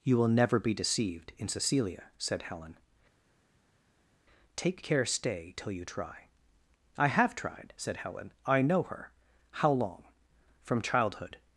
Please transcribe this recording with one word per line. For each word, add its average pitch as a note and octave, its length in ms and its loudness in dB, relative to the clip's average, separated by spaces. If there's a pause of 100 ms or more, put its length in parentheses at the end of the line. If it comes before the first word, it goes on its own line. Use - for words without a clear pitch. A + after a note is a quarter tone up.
"You B2+ 140 6
will A#2 120 6
never A#2+ 280 6
be A2 160 2
deceived F#2+ 640 -2
in G#2 100 -6
Cecilia," G#2 580 -2 (120)
said - 260 -4
Helen. D#2+ 360 -12 (1800)
"Take - 280 -4
care C#3 200 2
stay F#2 520 -4
till - 160 -8
you F2+ 120 -6
try." - 440 -10 (680)
"I C#3+ 120 2
have G#3 260 2
tried," - 420 -10
said - 220 -6
Helen, G2+ 360 -10 (120)
"I C3+ 160 4
know E3 220 4
her." - 280 -10 (380)
"How - 220 2
long?" G#2+ 320 -2 (580)
"From A#2+ 180 0
childhood A2 580 0 (180)